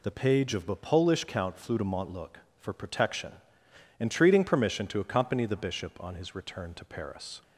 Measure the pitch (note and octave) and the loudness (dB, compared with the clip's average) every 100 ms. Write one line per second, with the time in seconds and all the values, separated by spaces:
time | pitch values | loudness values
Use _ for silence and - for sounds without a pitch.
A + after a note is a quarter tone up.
0 | G#2 - C3 C3+ B2+ G#2 F2 F#2+ - D#3 | -6 -2 2 4 2 -2 -4 -6 4 4
1 | E3+ D#3+ - A2 F#2 - - A2+ G2 F#2 | 6 2 0 -2 -2 -6 -2 0 0 -2
2 | F#2+ F#2 D#2+ - _ _ - G2 G2+ - | -4 -8 -12 -14 _ _ -10 -10 -8 2
3 | - - - - _ _ _ - - _ | 2 2 -10 -16 _ _ _ -20 -20 _
4 | A#2 - E3+ G3 F#3 D#3 G#2 - G2+ G#2 | -4 6 6 6 4 2 2 -2 -4 -4
5 | F#2+ B2 B2 C3 A2+ G#2 F#2+ - F2+ - | 0 0 2 0 0 -2 -4 -6 -10 -10
6 | F2+ F2 F2+ F#2+ - - E2+ E2+ - - | -12 -10 -10 -12 -10 -10 -10 -12 -14 -12
7 | D2 - - - _ | -10 -12 -14 -16 _